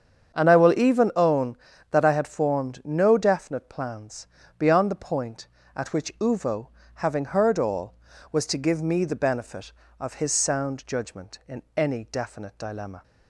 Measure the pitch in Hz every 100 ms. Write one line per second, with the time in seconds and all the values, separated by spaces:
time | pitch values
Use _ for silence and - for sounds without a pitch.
0 | _ _ _ - 160 170 170 - 254 247
1 | 220 - 170 143 123 117 _ _ _ 151
2 | 156 147 143 - 147 139 131 127 147 156
3 | 202 226 202 185 - 131 _ - 127 110
4 | 107 - - _ _ _ 151 165 202 190
5 | - 147 120 113 - _ _ - 135 160
6 | - - 226 214 131 107 120 _ _ -
7 | 165 147 139 190 226 180 113 95 101 _
8 | _ - - 156 - 143 156 165 160 175
9 | 170 143 135 123 113 98 - _ _ _
10 | 131 - 151 - - 139 139 135 - 127
11 | 110 98 92 - - 127 _ - 147 123
12 | 110 127 117 - 101 _ 107 107 101 92
13 | _ _